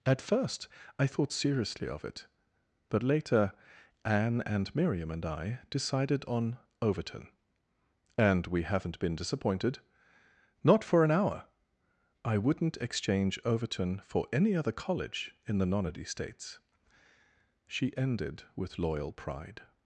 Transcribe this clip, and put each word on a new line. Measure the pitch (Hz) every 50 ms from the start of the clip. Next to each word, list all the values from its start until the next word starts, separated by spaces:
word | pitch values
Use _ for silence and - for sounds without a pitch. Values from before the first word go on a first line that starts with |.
| _
"At | 131 135 -
first | - - 202 254 254 - - - - - - - - - -
I | - 135
thought | 135 - - 147 -
seriously | - - - 143 143 131 107 - - - -
of | 64 71 76 -
it, | - - - - _ _ _ _ _ _ _ _ _ _ _ _ _
but | - 104 120
later | 131 143 156 - - - 110 104 95 - _ - - - - - _ _ _ _
Anne | - 107 104 107 117 117 120
and | - - 107 101 98 - -
Miriam | - 180 175 107 85 82 80
and | 80 82 82
I | 82 78 78 80 101 123 - - _
decided | - 139 - - - 131 135 139 147 135 -
on | - 120 117 117 113 120 - _ _ _ _
Overton. | 120 110 95 - - - - - - - _ _ _ _ _ _ _ _ _ _ _ _ _ _ _ _ _
And | - 110 101 95 90 85
we | 87 90 87 80
haven't | - 104 95 - 87 80 -
been | - 87 82
disappointed, | 80 92 - - - - 107 95 92 - 117 139 - _ _ _ _ _ _ _ _ _ _ _ _ _ _ _ _ -
not | 139 202 214 -
for | - - 170 160
an | 156
hour! | 156 180 214 - 80 - - _ _ _ _ _ _ _ _ _ _ _ _ _ _ _ -
I | 120 110
wouldn't | 101 104 131 165 - 170 160 -
exchange | - - 127 - - - - 98 98 98 95 - - -
Overton | 120 117 113 117 - - - 92 90 92 98
for | - - - 90 - - -
any | 135 196 220 196
other | 165 143 113
college | - - - - 180 - 78 - - - - - _ _ _
in | - 104
the | 95 95
Nonody | 90 95 104 95 92 - - 76
States," | - - - 80 - - _ - - - - _ _ _ _ _ _ _ _ _ _ _ _ _ _ _ _ _ _ _ _ _
she | _ - - 135 123 -
ended | - 131 131 123 110 78 69 - - - - _
with | - 92 - - -
loyal | 85 80 78 73 71 76
pride. | - - - - 69 67 69 69 - - - _ _ _ _